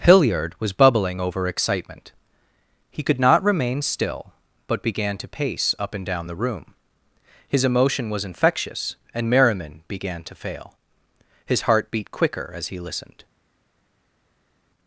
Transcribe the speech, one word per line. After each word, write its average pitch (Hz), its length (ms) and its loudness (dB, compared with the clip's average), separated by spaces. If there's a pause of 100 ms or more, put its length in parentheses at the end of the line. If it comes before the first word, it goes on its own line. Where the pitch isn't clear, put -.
Hilliard 104 580 6
was 104 140 -4
bubbling 98 500 4
over 92 260 -2
excitement. - 640 -4 (760)
He 147 120 -8
could 127 180 0
not 143 220 6
remain 147 400 0
still, - 500 -6 (340)
but 113 160 -2
began 101 360 -2
to 110 100 -10
pace - 500 -4
up 104 160 -4
and 95 120 -6
down 87 220 -4
the 85 80 -6
room. 104 400 -6 (760)
His 135 160 2
emotion 123 460 2
was 101 140 -2
infectious, - 720 -2 (160)
and 117 160 -2
Merriman 98 600 2
began 87 360 -6
to - 100 -16
fail 85 400 -10 (720)
his 123 160 0
heart 110 280 2
beat 107 200 -4
quicker 85 440 -2
as 87 140 -8
he 90 120 -8
listened. - 420 -10 (1600)